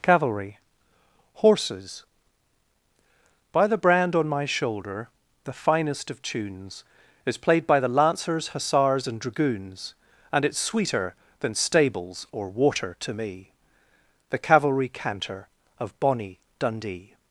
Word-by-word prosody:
CAVALRY 115 - +3 0.8
HORSES 145 - +2 1.5
By 205 - +5
the 225 0 +1
brand 180 -2 +4
on 160 -2 +3
my 145 -1 -2
shoulder, 105 -4 -4 0.3
the - - -9
finest 155 -3 0
of - - -11
tunes 95 -4 -8 0.4
Is - - -1
played 165 -1 +3
by 145 -2 +6
the 130 - 0
Lancers, 160 +4 +2
Hussars, 135 -2 +1
and 120 -4 -6
Dragoons, 105 -7 -4 0.4
And 145 - +3
it's 150 - 0
sweeter 185 - -1 0.3
than 110 - -2
"Stables" 110 - +1
or 100 -3 -7
"Water" 115 -4 0
to - - -6
me 100 -4 -9 0.8
The - - -2
Cavalry 140 -5 +4
Canter 95 -3 -7 0.3
of - - -9
"Bonnie 110 -9 -1 0.2
Dundee"! 110 -6 -6
130 Hz, 120 wpm, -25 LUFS, 100-155 Hz, 1.5 s, by